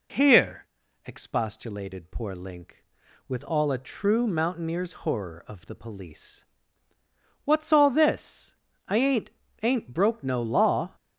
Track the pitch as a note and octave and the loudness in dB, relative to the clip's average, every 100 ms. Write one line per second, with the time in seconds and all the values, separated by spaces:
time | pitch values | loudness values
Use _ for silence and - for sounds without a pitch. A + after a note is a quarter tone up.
0 | _ G#3 C#4+ A3+ G2+ - _ _ _ _ | _ 2 6 6 6 -8 _ _ _ _
1 | - - - B2+ A2 - A#2 G2+ G2 F#2+ | -12 -10 -2 -2 -2 -6 -8 -6 -6 -10
2 | E2 - A2 F#2 F#2 F2+ F2 _ _ _ | -8 -6 -4 -6 -8 -10 -14 _ _ _
3 | _ _ _ B2+ - D#3+ D3+ C3 C3 - | _ _ _ -8 -2 0 0 -2 -6 -2
4 | G3 A3+ A#3+ E3 E3 F3 E3 E3+ F3+ - | 2 2 2 0 0 -2 -4 -4 -6 -4
5 | E3 A#2 F#2 E2 - G2 - A2 A#2 G2+ | -2 -2 -4 -10 -12 -14 -12 -12 -10 -10
6 | F2 D#2 - - _ _ _ _ _ _ | -12 -12 -16 -18 _ _ _ _ _ _
7 | _ _ _ _ - D4+ - D4+ C#4+ B3+ | _ _ _ _ 0 0 4 6 6 4
8 | D4 A2 - - - _ _ _ - G#3+ | 2 2 -10 -14 -16 _ _ _ -2 0
9 | C4+ B3+ - _ _ _ A3+ C4 - C3 | 2 0 -4 _ _ _ 0 0 -2 2
10 | G#3 A3 C3 B2+ A#2 C3+ G#3 A#2+ F3+ _ | 2 2 -2 -2 0 2 2 2 -2 _
11 | _ | _